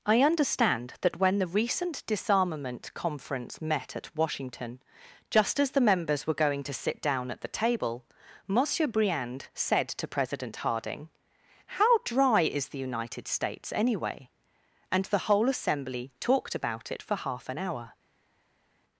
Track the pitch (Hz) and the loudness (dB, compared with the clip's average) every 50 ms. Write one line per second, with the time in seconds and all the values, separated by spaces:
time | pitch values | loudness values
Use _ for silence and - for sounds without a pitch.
0 | _ - 220 240 262 302 339 320 294 - - - 240 185 131 113 120 123 - - | _ 4 6 6 6 4 4 4 2 0 2 2 2 2 2 0 -4 -8 -8 0
1 | - 180 - 170 190 185 196 202 185 170 170 208 226 233 - - 359 359 311 - | 0 0 2 4 2 4 4 4 0 2 2 0 0 2 -2 -2 -2 -4 -4 -6
2 | - - 220 185 - - 202 196 185 180 160 151 139 127 123 - - - - - | -4 -4 -4 -2 2 4 4 4 4 2 0 -4 -4 -4 -6 -6 -10 -12 -10 -4
3 | - 165 151 139 - - 143 123 120 - - - 156 156 156 135 - - - 117 | -4 -2 -4 -4 -6 -4 -4 -4 -4 -8 -8 -6 -2 0 0 -2 -2 -6 -8 -8
4 | - - _ 156 160 160 - - 139 127 - - 123 117 123 127 _ _ _ - | -8 -6 _ 0 0 0 0 -6 -6 -8 -6 -8 -8 -8 -8 -12 _ _ _ -20
5 | - - - - _ _ - 214 196 - - - 285 262 - 277 247 226 190 180 | -20 -20 -20 -20 _ _ 2 2 2 4 2 0 0 2 4 4 6 6 4 4
6 | 165 151 151 139 - - 151 - 156 147 143 143 139 - 131 - - 156 - - | 2 0 0 0 0 -2 0 2 2 2 2 0 -4 -6 -8 -4 -4 -4 -4 -2
7 | - 151 139 127 127 127 120 - - - - - 220 240 240 - 131 117 117 127 | -2 -2 0 0 -2 -4 -6 -6 -8 -8 -4 0 0 0 0 0 0 -2 -4 -4
8 | _ _ _ _ - - - - _ - 190 226 285 269 - - 320 262 208 220 | _ _ _ _ -20 -20 -20 -18 _ 0 2 2 2 2 0 0 0 0 2 2
9 | 214 196 170 139 123 120 123 139 - - _ - - - 220 165 131 - - - | 2 2 0 0 -2 -4 -6 -8 -10 -12 _ -8 -2 0 2 0 0 -2 -4 -6
10 | - - - 147 135 - - 131 131 117 - - - 135 117 113 - 107 110 - | -6 -4 0 -2 0 0 -2 -6 -6 -8 -8 -4 -2 -2 -2 -2 -4 -6 -8 -8
11 | 156 - _ _ _ _ _ _ _ _ - _ _ - - - 403 480 480 440 | -10 -16 _ _ _ _ _ _ _ _ -20 _ _ -14 0 2 4 4 4 4
12 | - - 233 254 269 269 226 190 165 143 - 143 131 - - 139 131 131 123 113 | 2 0 2 2 4 4 4 4 2 2 0 -2 -4 -4 -6 -6 -4 -4 -4 -4
13 | 113 113 - 123 - - - - - 107 104 - - - - - 220 254 233 160 | -4 -6 -8 -10 -6 -6 -4 -2 -2 -4 -4 -8 -10 -6 -2 0 2 2 2 0
14 | 113 104 - - 131 - _ _ _ _ _ _ _ _ _ _ _ _ - 185 | -2 -4 -4 -6 -14 -20 _ _ _ _ _ _ _ _ _ _ _ _ 0 0
15 | 190 - - 185 - - 208 202 226 262 262 - - 190 151 143 135 131 127 123 | 2 2 0 0 4 4 4 4 4 2 0 0 0 -2 -2 -2 -2 -6 -6 -6
16 | 120 - _ _ - - 262 262 - - - - - 120 113 113 - - - - | -8 -10 _ _ 2 2 2 2 2 -4 -6 -4 -4 -4 -4 -6 -6 -8 -10 -10
17 | - - 208 185 - 143 127 123 - - 131 147 185 190 151 120 117 - - _ | -4 -4 -4 -2 -2 -4 -4 -4 -6 -8 -6 -6 -4 -6 -6 -6 -8 -12 -18 _
18 | _ _ _ _ _ _ _ _ _ _ _ _ _ _ _ _ _ _ _ | _ _ _ _ _ _ _ _ _ _ _ _ _ _ _ _ _ _ _